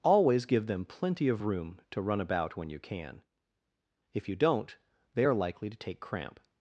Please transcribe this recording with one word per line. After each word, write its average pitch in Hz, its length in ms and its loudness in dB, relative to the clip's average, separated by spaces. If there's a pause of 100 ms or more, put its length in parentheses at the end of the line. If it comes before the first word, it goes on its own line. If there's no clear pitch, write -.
Always 156 420 4
give 113 200 2
them 98 180 -2
plenty 170 440 -2
of 110 160 0
room 92 480 -4
to - 100 -4
run 101 200 0
about 87 360 -2
when 80 140 -8
you 76 80 -10
can; 80 440 -10 (920)
if - 140 -6
you 98 80 -4
don't 139 400 2 (380)
they 123 120 4
are 139 80 4
likely 101 380 -2
to 110 60 -16
take - 220 -10
cramp. - 400 -8 (220)